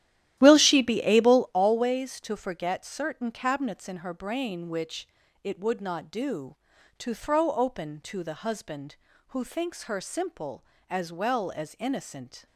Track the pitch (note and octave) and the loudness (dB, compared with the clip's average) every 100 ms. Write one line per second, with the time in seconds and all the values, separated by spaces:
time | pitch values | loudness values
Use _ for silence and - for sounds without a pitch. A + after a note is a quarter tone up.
0 | _ _ _ _ C4+ D4+ - C#4+ A#3+ A3 | _ _ _ _ 10 10 8 4 2 0
1 | - A3 A3+ B3+ - F#3 G3+ A3+ B3 B3+ | 4 6 8 6 4 2 2 4 0 -2
2 | C4 - - G#3 G3+ E3+ F3 F#3 - - | -6 -12 -10 -8 -8 -6 -4 -4 -8 -8
3 | D4+ B3+ A#3 - C4 C#4 C4 F3+ - F3+ | -8 -6 -8 -4 -4 -2 -4 -8 -12 -10
4 | F3+ E3+ F#3+ B3 B3 F3 E3+ E3 D#3+ - | -10 -10 -8 -6 -6 -8 -6 -6 -6 -10
5 | - _ _ _ G3+ F3+ G#3 A3+ G3 E3 | -16 _ _ _ -10 -4 -4 -4 -6 -8
6 | D#3 G#3 C#4 F3+ C3+ D3 _ _ _ _ | -8 -8 -6 -6 -10 -18 _ _ _ _
7 | B3 A3 - D4+ E4 A#3 B3+ A3+ D3+ D3+ | -10 -8 0 0 2 0 -2 -4 -12 -12
8 | - G3 E3 D3+ A3 G#3 - D3 C#3+ - | -10 -10 -8 -8 -8 -8 -10 -12 -12 -18
9 | _ _ _ C4 A#3+ - F4 - - G3 | _ _ _ -8 -6 -6 -6 -8 -8 -8
10 | - - F4+ - D3+ A2+ _ _ _ F#3 | -6 -6 -6 -6 -10 -10 _ _ _ -6
11 | E3+ E3+ A3 B3+ F3+ - D3+ - A#3+ A#3+ | -6 -4 -2 -2 -4 -8 -10 -8 -6 -6
12 | - C#3 B2 - _ | -8 -14 -16 -18 _